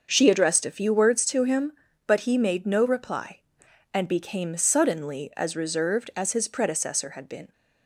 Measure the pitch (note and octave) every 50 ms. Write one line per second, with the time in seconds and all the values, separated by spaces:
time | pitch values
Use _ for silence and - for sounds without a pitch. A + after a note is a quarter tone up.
0 | _ - - - C4 B3 F#3+ F#3 F3+ D#3 E3+ - - C3+ - - G3 G#3+ G#3+ G#3+
1 | G#3+ A3+ A#3+ A#3 - - - C4 B3+ B3+ C4 C4+ C#4 D4+ - _ _ _ _ _
2 | _ - G#3 G#3 - A#3+ B3 B3 A#3 G3 F3+ F3+ F3+ G#3 G3 G#3+ A#3 B3 B3+ B3
3 | - - F3 B2+ - - - _ _ _ _ _ - _ _ _ _ _ - G3
4 | F#3 E3 F3+ E3+ F3 - - F#3+ F3+ E3 E3 E3 - - - - - B3 E3+ D#3+
5 | D3 D3 C#3+ C3+ D3 - - - E3+ E3 D#3+ D#3+ D#3+ D#3+ E3 D#3+ D#3+ E3+ G3 A#3+
6 | - - _ F#3 G3 - - A#3 A3 - - - A3+ F3+ D#3 - - - - -
7 | - C#3 - C3 C3+ - A#2 - F#3 - _ _ _ _ _ _ _